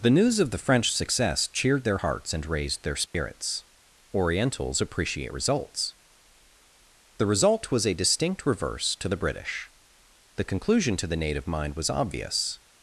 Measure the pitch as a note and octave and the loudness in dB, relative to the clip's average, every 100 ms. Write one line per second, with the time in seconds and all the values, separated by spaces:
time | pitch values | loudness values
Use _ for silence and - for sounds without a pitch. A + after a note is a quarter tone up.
0 | A2+ C#3+ A#3+ A3 D3 F2 - B2+ - - | 6 6 6 4 0 0 2 4 4 0
1 | E2 - A2 - - - B2+ C#3 A#2 G2 | -2 0 0 0 -2 0 2 2 2 0
2 | E2 B1+ - E2 D#2 D#2 C#2+ - D#2 C#2+ | 0 -2 -4 -6 -2 -2 -2 -4 -4 -4
3 | - E2+ B1 - - - - _ _ _ | -4 -4 -6 -6 -8 -8 -10 _ _ _
4 | _ G2+ F2 F2 B2+ - B1+ - G#2 - | _ 0 2 2 0 -2 -4 -2 -2 -2
5 | E2 D2+ B1+ C2+ - C#3 - - - - | -4 -4 -8 -4 -2 -2 -4 -8 -8 -10
6 | _ _ _ _ _ _ _ _ _ _ | _ _ _ _ _ _ _ _ _ _
7 | _ - G#2 G2+ G3 A3 - B2 G#2+ E2+ | _ -2 2 4 4 2 0 0 0 0
8 | F2+ - E3 F#3+ D3 G#2+ C#2 A1+ - - | 0 0 0 0 -2 0 -2 -4 -4 -4
9 | F#2 F#2+ D#2+ A#1+ - - - _ _ _ | -4 -2 -2 -4 -8 -10 -12 _ _ _
10 | _ _ _ - - F#2+ - A#3 D3 F2+ | _ _ _ -6 -2 -2 2 2 4 0
11 | E2+ E2 D#2 C#2+ D#2+ D#2 D2+ D2 - C#3 | -2 -2 0 -2 -2 -2 -2 -4 -2 -2
12 | A#2 - - - - - _ _ | -2 -4 -4 -4 -4 -8 _ _